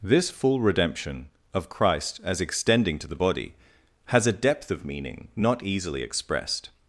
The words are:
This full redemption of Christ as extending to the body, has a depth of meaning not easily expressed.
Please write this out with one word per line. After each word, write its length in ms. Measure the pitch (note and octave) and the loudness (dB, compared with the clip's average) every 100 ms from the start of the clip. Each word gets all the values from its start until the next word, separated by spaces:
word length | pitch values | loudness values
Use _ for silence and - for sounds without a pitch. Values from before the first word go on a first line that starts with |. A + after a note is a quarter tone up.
This 280 | G2 D3+ F3 | 4 4 4
full 280 | - C3+ C3+ | 0 0 4
redemption 680 | A2 F2+ E2+ - - C2+ C2+ _ _ | 2 4 0 0 -8 -10 -12 _ _
of 160 | F#2+ - | -6 -6
Christ 520 | - G2+ D2+ - - | 2 2 2 -2 -8
as 160 | F2+ F2+ | -4 -2
extending 600 | F2 - - A2+ F#2+ D2+ | -2 0 2 4 2 -2
to 80 | C2 | -8
the 100 | |
body, 400 | D2 F#2 C#2 G1+ - _ _ _ _ - | 0 0 0 -6 -14 _ _ _ _ 2
has 200 | B2 A2+ | 4 4
a 60 | |
depth 380 | F#2+ C3+ - - | 2 0 0 -4
of 140 | E2+ | -6
meaning 440 | C#2+ C#2+ C2+ - - | -6 -8 -8 -12 -12
not 280 | - A2 B2 | 0 0 2
easily 400 | G2 G2 F2+ C2+ | -2 -4 -2 -4
expressed. 680 | A#1+ - - D2+ - - - _ | -4 -6 -4 -4 -4 -8 -10 _